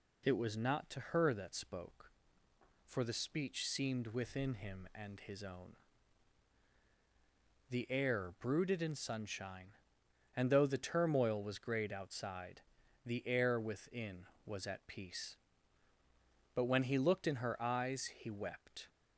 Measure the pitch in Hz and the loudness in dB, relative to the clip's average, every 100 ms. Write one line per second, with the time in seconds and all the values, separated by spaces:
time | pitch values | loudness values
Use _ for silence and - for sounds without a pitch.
0 | _ _ 143 107 117 107 120 147 - - | _ _ 2 2 2 0 0 0 -4 -10
1 | - 165 160 107 92 - - 92 82 - | 0 4 4 2 -4 -8 -6 -8 -8 -14
2 | - _ _ _ _ _ - _ - - | -20 _ _ _ _ _ -20 _ -6 -2
3 | 120 - - 160 131 - - - 135 127 | 0 -2 -2 -2 -4 -4 -4 0 0 0
4 | 113 117 120 135 135 113 101 95 92 - | 0 -2 -2 -2 -2 -2 -6 -8 -10 -10
5 | 104 98 - 98 101 90 90 - _ _ | -10 -10 -10 -8 -8 -10 -14 -18 _ _
6 | _ _ _ _ _ _ _ _ _ _ | _ _ _ _ _ _ _ _ _ _
7 | _ _ _ _ _ _ _ 123 - 131 | _ _ _ _ _ _ _ -4 0 0
8 | 135 110 90 - 120 151 185 185 165 143 | 2 2 -2 -4 0 2 4 2 0 -4
9 | - 110 104 - 95 92 92 - _ _ | -4 -4 -4 -6 -6 -10 -14 -20 _ _
10 | _ _ _ - 127 139 143 135 - 170 | _ _ _ 0 6 6 6 2 0 2
11 | 170 143 117 104 104 101 - 113 104 98 | 4 6 4 2 -2 -6 -2 -2 0 -4
12 | 95 - 101 92 90 - - _ _ _ | -8 -6 -6 -6 -10 -14 -20 _ _ _
13 | 120 120 117 123 123 120 110 101 - 120 | -4 -2 2 4 4 2 0 -4 -8 -6
14 | 107 90 92 - - 101 98 95 - - | -6 -8 -14 -18 -8 -6 -4 -6 -8 -10
15 | 92 - - - _ _ _ _ _ _ | -8 -8 -10 -14 _ _ _ _ _ _
16 | _ _ _ _ _ - 123 131 127 135 | _ _ _ _ _ 0 4 4 4 4
17 | 139 185 165 123 120 - 117 123 127 135 | 6 4 2 0 -2 0 0 0 0 -2
18 | - - 113 101 104 - - - - _ | -6 -6 -8 -4 -6 -6 -14 -16 -16 _
19 | _ | _